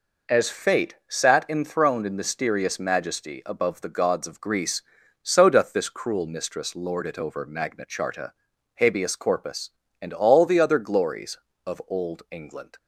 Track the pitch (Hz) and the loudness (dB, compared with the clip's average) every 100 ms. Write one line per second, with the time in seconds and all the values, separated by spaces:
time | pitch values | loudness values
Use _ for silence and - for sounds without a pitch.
0 | _ _ - 120 113 - - 160 - - | _ _ 0 0 0 -2 0 0 -2 -10
1 | _ - 131 143 - 156 147 - 151 120 | _ 2 4 4 2 -6 -4 2 2 2
2 | 101 98 92 - 127 101 92 - 92 92 | -4 -6 -6 -2 0 0 -2 -4 0 0
3 | 85 - 76 67 - 104 90 85 90 80 | -2 -10 -10 -14 -12 -4 -4 -4 -10 -2
4 | 90 87 85 78 101 104 80 - _ _ | 0 0 -6 -12 -4 -4 -2 -6 _ _
5 | _ _ - - 185 127 - 101 - - | _ _ 0 6 8 6 2 -4 -6 -8
6 | 120 101 80 80 - 80 76 87 87 87 | -4 -4 -4 -6 -8 -8 -10 -8 -6 -4
7 | 80 76 78 73 69 78 78 - - - | -6 -6 -8 -8 -10 -6 -8 -8 -12 -6
8 | 73 - 65 _ _ _ _ _ 120 101 | -6 -6 -14 _ _ _ _ _ 2 2
9 | 90 - - 90 73 - - _ _ _ | -4 -4 -2 -2 -4 -12 -16 _ _ _
10 | 87 82 107 143 170 175 156 151 107 101 | -12 0 6 6 6 4 4 2 2 0
11 | 82 58 - - _ _ - 87 - 95 | 0 -4 -12 -16 _ _ -10 -10 -6 -6
12 | 85 82 - 85 76 69 - - | -6 -8 -14 -16 -14 -16 -18 -20